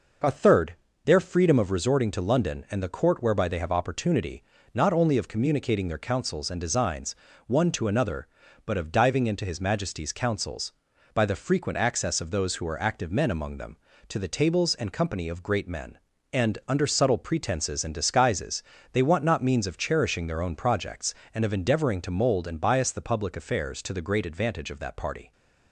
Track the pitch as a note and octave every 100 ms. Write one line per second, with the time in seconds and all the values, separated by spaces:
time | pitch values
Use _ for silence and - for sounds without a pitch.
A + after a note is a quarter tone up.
0 | _ _ D3 - G#3 C3 E2 - _ _
1 | - F#3 - F3 F3+ C3 F#2 F#2 A2+ C#3
2 | A2+ F#2+ F2+ C3 E2+ C#2+ - G2+ F#2 -
3 | E3 F3 A#2 G2+ F2+ E2+ E2+ F2 - -
4 | F3 D3 D2+ B1 _ _ _ A2 F3 E3
5 | E3 B2+ G2 G#2+ C#3 C#3+ - G#2 F#2 D#2
6 | - B2+ B2+ D#2 C#2+ F2 E2 A#2+ A2 C#2+
7 | - - - - - C3 F3 - A2 G#2+
8 | A2+ C#2+ - _ - - - G2+ D#2+ E2+
9 | B2+ C3 A#2 G2+ G2 D2+ F#2+ G#2+ G2+ -
10 | D2+ - B2 G#2+ - A#1+ - _ _ _
11 | _ - G#2 F#2+ - F#3 - F2 A#2 -
12 | F#2 - E2 G2 F#2 - E2+ D#2 G#2 -
13 | F2 G#2 D3+ E2 D2 C#2+ A#1 - _ -
14 | - A2+ F#2+ - D#3 F3 E3+ - G#2+ -
15 | E3+ G2 E2 E2+ F2+ G2+ F2+ E2 B1 -
16 | _ _ _ C3+ A2+ G2+ - C#3 D3 -
17 | C3+ A2+ - E3 - E2+ - D2 D#2+ D#2
18 | - B2+ B2+ E2+ - - - - - B2+
19 | C3 F3 D3+ D#3+ B2+ B2+ G2 - - D#3+
20 | A2+ - E2+ D#2+ F2+ D#2 B2 G#2+ - -
21 | - - - A2 A2 G2+ F2+ D#3 C#3+ F#2+
22 | F2+ F2+ B2 F#2+ E2+ D#2+ G2+ C3 B2+ -
23 | - A2+ G2 E2+ - A2 C#2+ C#2 - F#2
24 | D#2+ G#2+ E2+ D#2 A2+ F2 C#2+ C#2+ C2+ -
25 | D2 C2+ - _ _ _ _